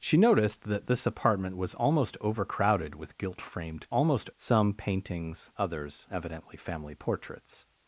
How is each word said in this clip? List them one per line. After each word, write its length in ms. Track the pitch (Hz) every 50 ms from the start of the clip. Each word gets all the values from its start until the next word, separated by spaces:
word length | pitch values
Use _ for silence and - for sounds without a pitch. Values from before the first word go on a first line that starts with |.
| -
She 140 | - 151
noticed 460 | 160 208 240 214 127 107 104 - - -
that 240 | 104 104 101 -
this 180 | - 127 - -
apartment 520 | 117 - - - 120 104 95 95 92 92
was 180 | 92 92 90 -
almost 420 | - 120 135 160 156 123 - - -
overcrowded 760 | - 107 110 110 98 - - - 101 104 107 87 80 76 78
with 240 | 78 78 - - -
gilt 200 | 98 92 90 -
framed 480 | - - - 90 82 82 80 80 - _
almost, 420 | 127 123 147 165 143 117 - - _
some 380 | _ - - 120 110 104 104 101
paintings, 760 | - - 104 95 95 - - 90 85 82 82 82 - - - _
others 480 | - 101 87 82 76 73 73 - - - _
evidently 460 | 101 90 82 80 80 80 - - -
family 380 | - - - 85 78 76 73 73
portraits. 720 | _ - 120 104 - - - - - _ - - - - _ _ _ _